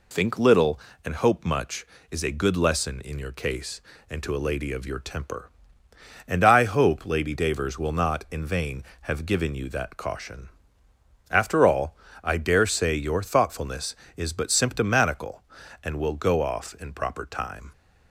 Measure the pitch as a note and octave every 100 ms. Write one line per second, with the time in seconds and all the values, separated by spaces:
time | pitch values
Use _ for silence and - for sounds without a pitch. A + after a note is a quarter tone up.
0 | _ - G#2 A2+ B2 G2+ D#2 D2+ - -
1 | - D2+ A#2 G#2 - C#2+ A#1+ - - -
2 | _ D#2 C#2+ D2 G2 F2+ E2 D2+ - C2
3 | - C#2+ C2 C2 C#2+ B1+ - - - -
4 | _ D2+ D2 C#2+ D2 D2 D2 C2 C2 C2
5 | - D#2 C#2+ - - _ - _ _ _
6 | - - - F2+ G#2+ A#2+ A#2 A#2 A2+ D2+
7 | F#2 D#2+ D2+ D2+ E2 C#2+ C2+ C2+ D#2 D#2+
8 | E2 D#2 - D#2+ D#2 F#2 D2+ C2 - -
9 | - D2+ D#2+ F#2+ D#2 C2+ C2 C2+ B1 -
10 | - - - B1+ B1+ _ _ _ _ _
11 | _ _ _ F#2+ A2+ D#3+ A2+ C2+ C#2+ _
12 | - - E2 E2 D#2 F2 G#2+ - E2 D#2
13 | D2 E2+ G2 C3+ G#2+ - C#2 C2 - -
14 | - - E2 E2+ - - B2+ - G#2 A#2+
15 | G2 C#2+ - - _ - - - - D2
16 | D2+ D2 D2+ E2+ C#2+ A#1 - - C#2 C2
17 | B1+ B1 - - B1 G1+ B1 _ _ _
18 | _